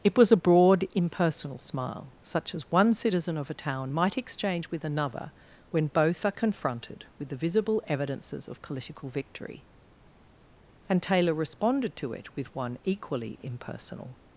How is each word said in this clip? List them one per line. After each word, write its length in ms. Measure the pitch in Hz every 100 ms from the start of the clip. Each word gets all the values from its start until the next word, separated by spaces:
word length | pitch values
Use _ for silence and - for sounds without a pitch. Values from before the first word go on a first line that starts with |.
It 140 | 202 247
was 140 | 220
a 60 | 208
broad, 500 | 180 175 180 190 -
impersonal 640 | 196 175 - 170 - 143 131
smile, 560 | - 139 127 123 131 -
such 320 | - 160 -
as 160 | - -
one 240 | 170 220
citizen 420 | 214 226 180 170 160
of 140 | 139
a 40 |
town 380 | 151 151 135 131
might 240 | 151 185 254
exchange 560 | - - 202 175 160
with 140 | 160 156
another 480 | 147 143 - 147 - - - -
when 160 | 160 151
both 360 | 165 156 175
are 80 | 202
confronted 720 | - 226 - 139 120 - - - -
with 100 | 139
the 80 | 135
visible 460 | 165 202 214 220 -
evidences 640 | 139 143 135 - 147 -
of 140 | -
political 480 | - 135 - 147 135
victory; 560 | 117 - - - - - - - - - _ - _ _ - - - -
and 120 | 185
Taylor 340 | - 190 175
responded 600 | 156 156 - 220 269 233 -
to 160 | 127
it 220 | - -
with 180 | - 131
one 260 | 139 123 123
equally 540 | 190 196 - 131 117 -
impersonal. 800 | 131 123 - 123 - - - 127 -